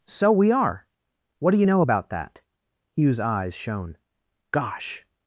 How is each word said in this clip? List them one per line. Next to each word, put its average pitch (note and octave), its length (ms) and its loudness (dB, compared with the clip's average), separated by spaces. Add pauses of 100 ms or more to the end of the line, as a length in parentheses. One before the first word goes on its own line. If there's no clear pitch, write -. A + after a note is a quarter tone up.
"So - 260 0
we G#3 200 4
are! A#3 360 -2 (520)
What E3+ 120 2
do G#3 60 4
you G3+ 100 4
know F#3+ 160 4
about A#2+ 300 0
that?" - 320 -10 (540)
Hugh's C#3 240 2
eyes G2+ 360 -4
shone. F#2+ 420 -8 (540)
"Gosh!" - 560 -6 (180)